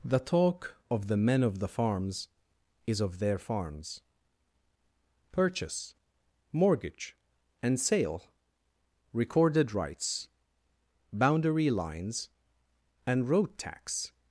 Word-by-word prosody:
The 130 - +2
talk 175 +7 +1
of 110 -4 -2
the 110 - +2
men 125 +5 +4
of 105 -6 0
the 100 - -2
farms 95 -3 -2 0.6
is 110 -2 0
of 95 -4 -2
their 105 -1 +1
farms 80 -8 -6 1.3
purchase, 185 - -1 0.6
mortgage, 175 -2 +1 0.5
and 125 +1 +2
sale, - - +2 0.9
recorded 155 +1 +3
rights, 100 - -3 0.9
boundary 155 +6 +4
lines, 90 - -4 0.8
and 125 0 +1
road 180 +3 +2
tax. - - -5
120 Hz, 95 wpm, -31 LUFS, 100-155 Hz, 1.3 s, men